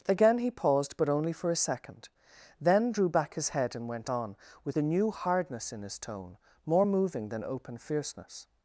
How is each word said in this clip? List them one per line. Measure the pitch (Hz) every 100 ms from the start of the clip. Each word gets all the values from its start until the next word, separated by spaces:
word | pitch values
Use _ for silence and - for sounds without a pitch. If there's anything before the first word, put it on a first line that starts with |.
| -
Again | 190 214 240
he | 240
paused, | - 160 139 143 -
but | 147
only | 147 160
for | 160 175
a |
second; | 170 - 127 - 104 - _ _ - - _
then | 156 196 240
drew | 214 185
back | 165 147
his | - 151
head | 151 123
and | 120 117
went | 117 113
on | 123 110 98 - -
with | 143 151
a |
new | 151 170 220
hardness | - 180 185 165 117 -
in | 110
his | 101 -
tone | - 104 90 90 _ _
more | - 170
moving | 202 190 190 135 107
than | 110
open | 95 127 - 117
fierceness. | - 151 139 - 90 - - _